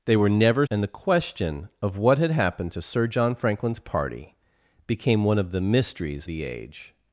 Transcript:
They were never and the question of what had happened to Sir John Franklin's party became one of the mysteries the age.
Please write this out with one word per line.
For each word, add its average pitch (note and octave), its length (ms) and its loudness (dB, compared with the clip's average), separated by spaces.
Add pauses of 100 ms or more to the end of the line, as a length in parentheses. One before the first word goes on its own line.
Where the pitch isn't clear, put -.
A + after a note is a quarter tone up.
They A2+ 120 4
were G#2 120 4
never A2+ 420 4
and G2+ 120 0
the G2+ 60 -2
question F#2+ 800 -2 (120)
of G2 160 -4
what B2 220 4
had E3 120 0
happened F#2 420 -2
to F2 100 -8
Sir A#2 240 -2
John A#2+ 280 0
Franklin's A#2 440 -2
party C2+ 580 -6 (500)
became G#2+ 380 0
one G#2 140 2
of F2+ 120 -2
the F#2 100 -2
mysteries F2+ 680 -2
the D#2+ 180 -6
age. B1 500 -12 (180)